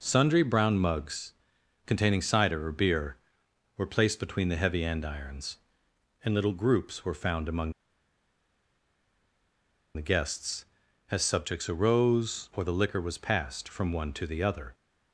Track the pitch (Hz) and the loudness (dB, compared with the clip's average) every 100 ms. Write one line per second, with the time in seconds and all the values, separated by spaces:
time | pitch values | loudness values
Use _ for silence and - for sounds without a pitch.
0 | - 127 147 170 143 110 107 101 90 78 | 4 4 6 4 4 4 4 4 2 0
1 | 73 - - _ _ _ _ _ - 113 | -6 -12 -14 _ _ _ _ _ -4 2
2 | 104 98 - 110 101 80 80 76 95 80 | 2 2 2 2 2 0 -4 0 2 2
3 | 71 - _ _ _ _ _ - 95 - | -2 -10 _ _ _ _ _ -6 -2 2
4 | 110 - 101 - 90 82 92 85 82 80 | 2 2 -6 -2 0 0 0 0 -2 -4
5 | 76 73 69 67 - - _ _ _ _ | -6 -8 -10 -10 -12 -14 _ _ _ _
6 | _ _ 117 104 101 87 117 110 - - | _ _ 0 2 0 0 2 2 0 -8
7 | 92 82 95 82 80 82 80 - _ _ | -6 -2 -2 -2 -2 -2 -4 -6 _ _
8 | _ _ _ _ _ _ _ _ _ _ | _ _ _ _ _ _ _ _ _ _
9 | _ _ _ _ _ _ _ _ _ 80 | _ _ _ _ _ _ _ _ _ -10
10 | 76 92 73 - - - - _ _ _ | 2 2 2 -6 -8 -10 -14 _ _ _
11 | _ 98 - 90 - 87 - 85 107 120 | _ -2 0 0 -2 -6 -4 0 4 4
12 | 123 117 113 - - - 87 90 101 98 | 4 4 0 -8 -8 -4 -2 0 0 0
13 | 87 - - 104 69 - - - 90 85 | -6 -6 0 0 0 -10 -12 -4 -2 0
14 | 76 71 85 80 101 92 65 - _ _ | -4 -6 -6 -2 -2 -2 -10 -18 _ _
15 | _ | _